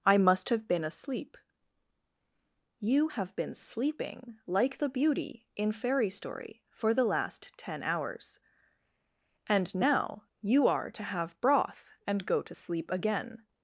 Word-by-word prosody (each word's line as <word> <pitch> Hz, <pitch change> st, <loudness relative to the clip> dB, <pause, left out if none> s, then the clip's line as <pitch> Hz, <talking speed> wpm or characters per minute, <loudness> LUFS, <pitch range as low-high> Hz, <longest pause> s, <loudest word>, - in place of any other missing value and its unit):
I 195 Hz, +1 st, +8 dB
must 185 Hz, +1 st, +6 dB
have 225 Hz, -2 st, 0 dB
been 175 Hz, -2 st, +1 dB
asleep." 245 Hz, -, -1 dB, 1.4 s
"You 275 Hz, +8 st, +3 dB
have 195 Hz, -10 st, -5 dB
been -, -, -3 dB
sleeping 250 Hz, -3 st, -1 dB
like 220 Hz, +9 st, +1 dB
the 290 Hz, -, 0 dB
beauty 265 Hz, -3 st, -1 dB
in 210 Hz, +1 st, 0 dB
fairy 240 Hz, 0 st, 0 dB
story 205 Hz, +3 st, -4 dB
for 225 Hz, 0 st, +1 dB
the 255 Hz, +1 st, +3 dB
last -, -, -1 dB
ten -, -, -7 dB
hours; -, -, -2 dB, 1.1 s
and 200 Hz, -2 st, +4 dB
now 255 Hz, -3 st, +1 dB, 0.2 s
you 245 Hz, +6 st, +4 dB
are -, -, 0 dB
to 210 Hz, -, -7 dB
have 170 Hz, -3 st, -5 dB
broth 280 Hz, +3 st, +2 dB
and 200 Hz, -2 st, -1 dB
go -, -, +1 dB
to -, -, -9 dB
sleep 165 Hz, -1 st, -1 dB
again." 215 Hz, +4 st, -2 dB
220 Hz, 140 wpm, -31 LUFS, 195-260 Hz, 1.4 s, I